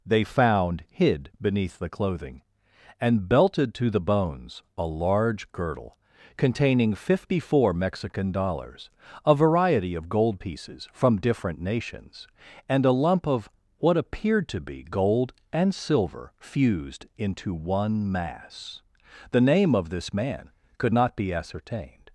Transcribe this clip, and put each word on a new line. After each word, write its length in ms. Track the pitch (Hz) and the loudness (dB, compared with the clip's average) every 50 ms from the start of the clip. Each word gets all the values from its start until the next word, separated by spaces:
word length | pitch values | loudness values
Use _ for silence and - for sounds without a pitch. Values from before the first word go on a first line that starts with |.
| _ | _
They 180 | 90 110 110 104 | 2 2 2 2
found 600 | - - - 123 117 107 98 90 87 87 85 - _ | 2 2 4 4 4 4 2 2 0 -2 -6 -8 _
hid 400 | _ - 180 143 92 73 69 - _ _ | _ 2 2 2 2 0 -6 -16 _ _
beneath 380 | - 101 98 101 95 90 - | -2 -2 0 0 -2 -4 -6
the 120 | _ 90 82 | _ -10 -10
clothing, 520 | - - 104 98 92 78 71 67 64 - _ _ _ _ _ _ _ _ _ - - _ | -6 -4 -4 -4 -4 -6 -10 -14 -16 -18 _ _ _ _ _ _ _ _ _ -20 -10 _
and 300 | 120 120 117 107 92 90 | 0 2 2 2 2 4
belted 440 | 123 131 180 190 - - 143 117 - | 4 4 4 4 2 -2 -4 -4 -2
to 160 | - 123 117 | -4 -4 0
the 80 | 101 104 | 0 0
bones, 640 | 82 90 104 101 95 85 71 65 62 60 - - _ _ _ | 0 2 0 0 0 -2 -6 -10 -16 -18 -20 -20 _ _ _
a 100 | - 85 | -6 -6
large 680 | 82 78 78 82 90 98 104 113 117 113 101 - _ | -6 -4 -2 0 0 2 2 2 0 -2 -6 -10 _
girdle, 460 | - - 87 80 71 62 58 57 _ _ _ _ _ _ - - _ | -8 -8 -6 -6 -6 -8 -12 -18 _ _ _ _ _ _ -20 -20 _
containing 580 | - 147 131 117 - 143 135 131 123 117 110 101 | 0 0 0 2 2 2 2 4 4 2 2 0
fifty 440 | - - - 185 190 - _ 185 165 | -2 0 -2 -2 -2 0 _ -4 -4
four 320 | - - 147 143 120 101 | 0 2 4 4 4 4
Mexican 600 | 85 85 92 92 - - - 95 - 101 98 95 | 2 0 -2 -4 -4 -8 -12 -10 -6 -4 -4 -2
dollars, 580 | 90 98 95 95 82 67 62 62 64 - - - _ _ - - - - _ | -2 -2 -2 -2 -4 -6 -8 -14 -18 -20 -20 -20 _ _ -20 -20 -20 -2 _
a 100 | 151 151 | 2 4
variety 580 | 143 160 160 160 175 185 185 156 110 90 92 87 | 4 4 2 4 2 2 2 2 0 0 -2 -6
of 160 | 85 82 87 | -6 -6 -4
gold 320 | 101 107 110 117 104 90 | 0 0 0 0 -2 -6
pieces 480 | - 92 95 95 - - 71 64 - - _ | -10 -12 -12 -12 -14 -18 -18 -18 -18 -20 _
from 260 | - - 127 117 92 | 2 4 4 4 4
different 400 | - 120 117 - - 95 78 67 | 2 0 -2 0 -4 -6 -6 -4
nations, 680 | 85 92 113 120 - - - - - - - - - - _ _ - - - - _ - | -6 -4 -4 -4 -6 -8 -14 -16 -18 -20 -20 -20 -20 -20 _ _ -20 -20 -20 -20 _ -2
and 160 | 135 139 131 | 0 2 4
a 80 | 135 127 | 4 4
lump 340 | 127 143 165 190 180 - | 4 4 2 2 2 0
of 220 | 151 135 117 101 - _ _ _ _ _ _ | 0 -2 -2 -4 -10 _ _ _ _ _ _
what 180 | 147 165 175 | 2 2 2
appeared 500 | 165 143 _ - - - 214 220 214 165 - | 2 0 _ -10 -4 -2 0 0 0 -2 -4
to 120 | - 90 | -8 -8
be 220 | 71 71 69 67 - | -8 -8 -12 -12 -12
gold 500 | - - 101 95 101 107 120 127 127 _ _ _ _ | -6 -2 0 2 2 2 2 0 -2 _ _ _ _
and 240 | - 156 185 196 185 | -2 0 2 0 0
silver 560 | - - - 156 127 95 78 - - 62 - _ _ | -2 -2 0 2 2 2 0 -4 -12 -16 -18 _ _
fused 680 | - - - 143 135 120 104 80 71 67 - - - _ _ | -20 -6 0 2 4 4 4 0 -4 -8 -12 -16 -20 _ _
into 360 | - 113 98 92 - - 107 90 | -6 -4 -4 -4 -4 -6 -6 -6
one 560 | 80 78 87 95 98 104 107 110 107 104 98 | -4 -4 -2 -2 0 0 0 0 -2 -2 -2
mass. 720 | 95 90 85 78 58 - - - - - - - - - _ _ _ _ _ _ - - - - | -2 -2 -2 -4 -8 -12 -16 -20 -20 -18 -18 -18 -18 -18 _ _ _ _ _ _ -20 -20 -10 0
The 100 | - 123 | 2 4
name 340 | 123 135 151 190 208 170 123 | 6 6 6 4 4 4 4
of 140 | 98 87 80 | 2 0 -2
this 240 | 92 87 - - - | -6 -6 -6 -4 -4
man 380 | 98 120 139 98 - - - _ _ _ _ _ | -4 -4 -4 -6 -8 -12 -18 _ _ _ _ _
could 180 | _ - 117 | _ 0 2
not 240 | 117 120 123 120 _ | 2 2 2 2 _
be 160 | - 101 92 | -4 -4 -2
ascertained. 680 | 87 85 85 - - 87 _ - 120 110 76 69 _ _ _ - | -2 -4 -6 -8 -14 -16 _ -10 -10 -10 -10 -12 _ _ _ -20